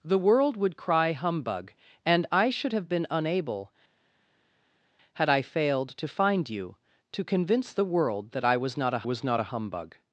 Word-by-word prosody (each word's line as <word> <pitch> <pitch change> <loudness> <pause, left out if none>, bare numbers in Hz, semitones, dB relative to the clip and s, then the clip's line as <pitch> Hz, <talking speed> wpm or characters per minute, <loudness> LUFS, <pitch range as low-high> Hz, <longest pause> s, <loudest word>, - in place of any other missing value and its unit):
The 190 +5 +3
world 235 +8 +4
would 195 -4 0
cry 165 -1 +2
humbug, 145 - -4 0.3
and 170 +1 +4
I 195 +7 +5
should 260 0 -2
have 205 -7 -2
been 170 -2 -1
unable, 155 - -2 1.4
had 155 - 0
I 140 -1 +5
failed 135 -2 -1
to 155 +4 -7
find 195 - +1
you, 100 -5 -8 0.4
to 195 - -3
convince 200 +6 0
the 200 - +1
world 130 - -1
that 130 -2 -5
I 125 +1 +5
was 130 0 -3
not 130 -3 0
a 120 -1 -3
was 120 +1 -4
not 120 -4 +1
a 115 +3 -4
humbug. 110 -4 -7
160 Hz, 180 wpm, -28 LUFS, 125-185 Hz, 1.4 s, I